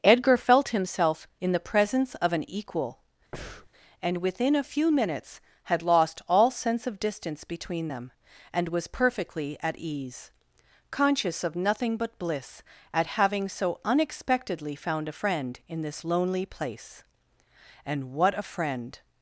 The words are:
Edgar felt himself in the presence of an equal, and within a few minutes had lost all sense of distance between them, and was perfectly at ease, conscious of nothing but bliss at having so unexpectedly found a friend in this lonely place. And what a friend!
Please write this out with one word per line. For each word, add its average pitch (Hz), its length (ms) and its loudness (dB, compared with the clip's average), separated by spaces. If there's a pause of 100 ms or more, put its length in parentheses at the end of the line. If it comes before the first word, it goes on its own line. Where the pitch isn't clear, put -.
Edgar 247 320 8
felt 254 340 4
himself 180 580 0 (120)
in 185 120 0
the 175 80 2
presence 208 560 0
of 170 180 0
an 165 160 -4
equal, 165 500 -6 (1000)
and 175 180 -2
within 233 360 2
a 285 80 2
few 311 280 0
minutes 196 500 -2 (220)
had 165 200 0
lost 165 460 4
all 214 220 6
sense 233 360 -2
of 208 120 -6
distance 175 440 -4
between 165 460 -6
them, 127 240 -8 (420)
and 175 140 0
was 170 180 -2
perfectly 165 760 -2
at 160 140 -2
ease, 139 540 -8 (600)
conscious 269 520 0
of 160 120 -2
nothing 214 420 0
but 226 220 -6
bliss 160 420 -6 (320)
at 165 240 -2
having 196 300 2
so - 360 -2
unexpectedly 240 920 -2
found 156 320 -4
a 151 100 -10
friend 147 540 -2
in 160 120 -6
this 151 220 -6
lonely 180 420 0
place. - 600 -10 (800)
And 135 280 -6
what 180 240 2
a 202 60 -4
friend! 135 560 -6 (220)